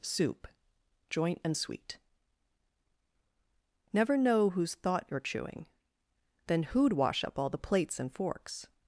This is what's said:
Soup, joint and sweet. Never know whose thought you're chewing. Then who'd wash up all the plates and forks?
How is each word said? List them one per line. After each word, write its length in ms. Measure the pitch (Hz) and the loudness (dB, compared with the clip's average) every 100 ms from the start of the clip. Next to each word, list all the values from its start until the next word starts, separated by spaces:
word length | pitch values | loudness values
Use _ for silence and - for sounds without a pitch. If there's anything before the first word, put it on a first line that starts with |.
Soup, 460 | - - 151 - - _ _ _ _ _ _ | -4 0 0 -2 -14 _ _ _ _ _ _
joint 300 | 160 165 - | -2 -2 -2
and 120 | 165 | -2
sweet. 420 | 156 - - - - _ _ _ _ _ _ _ _ _ _ _ _ _ _ _ _ _ _ _ | -2 -4 -8 -12 -18 _ _ _ _ _ _ _ _ _ _ _ _ _ _ _ _ _ _ _
Never 240 | 208 226 277 | 2 4 4
know 320 | 254 226 202 | 4 6 4
whose 260 | 180 170 | 2 -2
thought 300 | - 180 185 - | -2 -2 -2 -2
you're 100 | 139 | -6
chewing. 480 | - - - - - _ _ _ _ _ _ _ - | -4 -6 -8 -12 -16 _ _ _ _ _ _ _ -2
Then 160 | 165 | 0
who'd 300 | 156 247 285 | 2 4 4
wash 300 | 160 131 - | 4 2 0
up 160 | - - | -4 -2
all 120 | 139 | -2
the 80 | - | -4
plates 420 | - 196 160 - | 0 0 0 -4
and 140 | 127 | -8
forks? 540 | - 190 - - - - _ | -4 -6 -6 -10 -14 -14 _